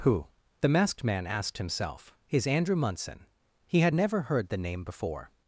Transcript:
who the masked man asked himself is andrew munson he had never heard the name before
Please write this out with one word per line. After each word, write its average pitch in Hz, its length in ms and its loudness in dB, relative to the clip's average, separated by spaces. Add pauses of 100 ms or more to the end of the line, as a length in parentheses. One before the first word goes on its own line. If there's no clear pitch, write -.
who 104 220 4 (360)
the 143 80 4
masked 180 340 2
man 95 240 0
asked 101 320 -6
himself 82 560 -6 (160)
is 139 160 0
andrew 170 280 2
munson 120 520 -4 (400)
he 175 140 4
had 165 140 4
never 202 280 2
heard 123 260 0
the - 80 -4
name 87 300 -4
before 82 440 -8 (180)